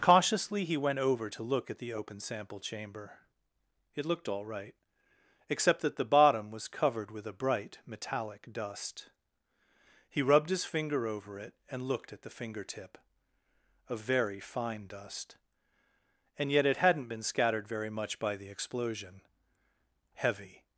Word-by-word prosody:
Cautiously, 190 +2 +7
he 165 -2 0
went 140 -1 +1
over 130 -5 +2
to 110 - -8
look 130 +1 -1
at - - -6
the 120 -1 -7
open 105 -2 -8
sample 105 -3 -7
chamber. 105 0 -9 0.8
It 145 - -3
looked 170 +1 -1
all 100 +1 -3
right, 105 -2 -9 0.7
except - - +4
that - - -1
the - - 0
bottom 145 -8 +8
was 110 0 -7
covered 115 -9 0
with 110 0 -10
a 110 - -7
bright, 130 0 -1
metallic 105 -2 -6
dust. 105 -3 -7 1.0
He - - 0
rubbed 145 +4 +6
his 185 -1 +1
finger 150 -7 -1
over 105 -2 -6
it 105 - -12 0.2
and 130 -2 -5
looked 130 +1 -3
at - - -14
the - - -12
fingertip. 110 -4 -9 0.9
A 125 - -3
very 110 -3 +1
fine 115 -3 -5
dust. 100 0 -10 1.0
And 145 -1 -1
yet 145 0 +6
it 135 - +4
hadn't 170 -9 +5
been 115 -1 -7
scattered 110 -1 +2
very 110 -1 -4
much 110 -1 -4
by 105 -2 -1
the 100 0 -13
explosion. 100 -3 -5 0.9
Heavy. - - -2
115 Hz, 155 wpm, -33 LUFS, 105-140 Hz, 1.0 s, bottom